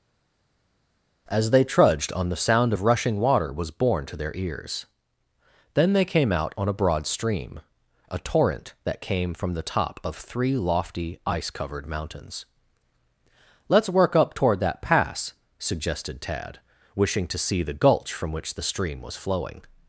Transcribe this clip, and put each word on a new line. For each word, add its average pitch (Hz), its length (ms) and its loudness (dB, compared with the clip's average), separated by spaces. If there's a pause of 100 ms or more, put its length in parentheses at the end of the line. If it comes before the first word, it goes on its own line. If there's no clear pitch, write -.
(1300)
As 110 220 0
they 131 140 6
trudged 98 480 4
on 90 160 -2
the 87 80 -2
sound 113 360 2
of 95 120 0
rushing 113 360 2
water 104 340 2
was 80 180 -4
borne 95 360 0
to 82 100 -10
their 76 200 -6
ears. - 500 -6 (880)
Then 180 220 4
they 190 100 4
came 143 260 2
out 80 260 0
on 101 120 0
a 101 60 -2
broad 80 320 2
stream, 76 540 -4 (500)
a - 80 -4
torrent 113 560 0 (100)
that - 160 -2
came 90 320 -2
from 90 220 -4
the 80 80 -4
top - 420 -2
of 82 120 -6
three 131 400 -2
lofty, 87 680 -2
ice 92 240 -4
covered 73 380 -8
mountains. 78 580 -10 (1200)
"Let's 202 200 4
work 180 260 4
up 165 200 4
toward 107 260 2
that 92 220 0
pass," - 500 0 (260)
suggested 78 640 -6
Tad, 55 400 -8 (340)
wishing 98 340 0
to - 100 -6
see 90 240 0
the 76 100 -2
gulch - 400 2
from 85 180 -6
which 78 240 -8
the 92 80 -10
stream 76 380 -4
was - 160 -12
flowing. 87 480 -4 (240)